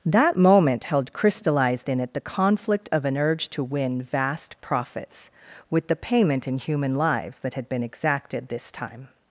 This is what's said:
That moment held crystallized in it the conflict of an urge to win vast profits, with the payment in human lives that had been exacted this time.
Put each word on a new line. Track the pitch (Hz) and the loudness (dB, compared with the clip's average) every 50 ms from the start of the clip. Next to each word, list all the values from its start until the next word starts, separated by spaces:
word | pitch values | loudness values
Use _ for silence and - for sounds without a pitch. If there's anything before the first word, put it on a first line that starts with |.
| _ | _
That | 170 156 220 285 339 - | 4 4 4 4 4 4
moment | 180 185 185 196 202 170 139 123 113 - | 4 6 8 8 8 6 4 2 0 -2
held | - 156 143 131 - _ | 0 0 0 0 -2 _
crystallized | - - 208 - - - 165 147 143 131 123 127 123 - | 0 0 0 0 2 0 0 2 4 2 2 0 -2 -2
in | - 131 127 | -2 -2 -2
it | 127 123 - | -2 -4 -6
the | 139 | -10
conflict | _ - - - 190 196 208 202 - - 208 208 _ - | _ -6 -2 0 2 2 2 0 0 -2 -2 -2 _ -2
of | - 156 135 | -2 0 0
an | 139 135 139 | 0 0 2
urge | 147 156 165 160 - - | 2 0 0 0 -4 -6
to | - - 135 | -4 -6 -4
win | 127 139 143 135 127 127 127 123 | -4 -2 -2 -2 -2 -2 -4 -4
vast | - - 135 135 135 151 160 - - - _ | -2 -2 0 0 -2 -2 -6 -10 -16 -18 _
profits, | - - 151 127 120 - - - - _ - - - - _ - - - - - - _ | -6 -2 -2 -2 -2 -4 -10 -12 -12 _ -16 -18 -18 -18 _ -20 -20 -20 -20 -20 -8 _
with | 160 165 - - | -2 -2 0 0
the | 165 | -4
payment | - - - 240 240 214 156 139 131 - | -4 -2 0 2 4 4 4 2 0 -2
in | 135 127 | -2 -4
human | 135 - - 151 143 139 135 131 | -4 -2 -2 -2 -2 0 -2 0
lives | 139 156 165 139 113 - 92 - - | 0 0 0 0 -2 -4 -8 -12 -8
that | - 131 - | -8 -6 -6
had | 135 117 _ | -6 -6 _
been | 131 123 120 | -4 -4 -4
exacted | 113 - - - 156 143 120 _ - - 117 127 | -6 -6 -2 -2 0 0 -2 _ -6 -8 -8 -6
this | 127 120 120 - - | -6 -8 -8 -8 -12
time. | - - 123 - - 117 135 - _ _ _ _ | -10 -10 -10 -10 -10 -16 -18 -20 _ _ _ _